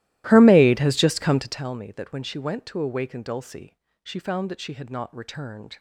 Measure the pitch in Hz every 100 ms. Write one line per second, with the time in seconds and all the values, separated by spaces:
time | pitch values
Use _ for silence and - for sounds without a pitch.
0 | _ _ - 220 226 180 127 120 143 135
1 | 160 - - 139 - - 131 123 101 101
2 | - 135 127 151 139 220 - 185 143 123
3 | 127 123 117 120 - - 104 _ _ _
4 | - 185 - 185 190 180 - 135 123 127
5 | 117 131 113 156 131 107 110 -